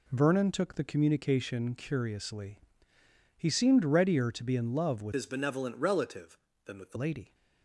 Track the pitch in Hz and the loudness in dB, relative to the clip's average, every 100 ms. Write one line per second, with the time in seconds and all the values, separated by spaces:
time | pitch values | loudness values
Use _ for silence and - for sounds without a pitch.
0 | _ 123 147 190 196 - 180 - 143 143 | _ 2 4 4 2 0 -4 -4 -2 2
1 | 151 151 - 135 123 123 120 123 - 139 | 2 2 0 0 0 -4 -4 -6 -4 -4
2 | 117 104 - 107 98 104 _ _ _ _ | -4 -6 -8 -10 -12 -14 _ _ _ _
3 | _ _ _ _ 165 - 247 262 156 160 | _ _ _ _ -2 2 6 6 6 4
4 | 190 151 120 - 120 127 117 131 170 110 | 6 2 0 -4 -2 -2 0 0 -2 -2
5 | 107 127 - 131 143 131 127 120 170 190 | -4 -6 -6 -4 -4 -4 -6 -2 0 0
6 | 123 98 82 - _ _ - 98 92 113 | -2 -8 -16 -20 _ _ -16 -14 -12 -6
7 | 151 147 90 _ _ _ | -4 -6 -12 _ _ _